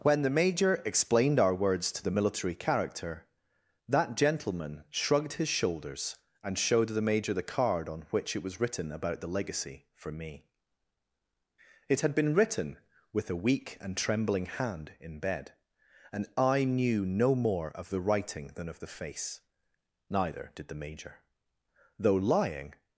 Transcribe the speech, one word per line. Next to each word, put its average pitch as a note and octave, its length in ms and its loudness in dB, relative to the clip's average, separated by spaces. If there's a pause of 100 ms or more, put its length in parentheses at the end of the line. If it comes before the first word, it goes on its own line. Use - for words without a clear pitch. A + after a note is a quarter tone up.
When D3 200 4
the C#3 80 2
Major F3+ 520 2
explained B2+ 560 4
our F#2+ 140 6
words F#2 380 0
to - 120 -10
the F#2 140 0
military G2+ 380 0
character, E2+ 720 -2 (600)
that B2+ 300 2
gentleman F2+ 720 -2
shrugged D3 460 0
his D#3+ 160 -2
shoulders D2+ 680 -4 (260)
and F#2+ 160 -4
showed A#2 300 2
the A2 140 0
Major G#2+ 320 2
the F2+ 80 0
card F#2+ 480 0
on D#2+ 200 -8
which - 240 -2
it G2 80 -2
was F#2 200 -6
written F2 300 -4
about E2 280 -4
the E2+ 80 -8
Legacy E2+ 640 -6
for - 180 -10
me. D#2 360 -10 (1400)
It C#3 100 4
had D3+ 140 2
been D3+ 200 4
written D#3 440 2 (340)
with - 180 -2
a F2+ 60 0
weak A#2 460 0
and F#2+ 120 -6
trembling G#2 520 0
hand F2+ 560 -6
in D#2+ 180 -12
bed, F2 320 -4 (600)
and G#2 240 -4
I C3 260 4
knew B2 420 2
no A2 300 2
more G2 380 0
of - 180 -10
the F#2+ 100 0
writing F#2+ 540 -2
than E2+ 140 -6
of D#2+ 100 -12
the D#2+ 80 -10
face. - 540 -10 (680)
Neither F#2 460 -2
did - 140 -12
the D2+ 80 -10
Major. D#2 480 -12 (760)
Though G2+ 160 6
lying F#2+ 600 2 (220)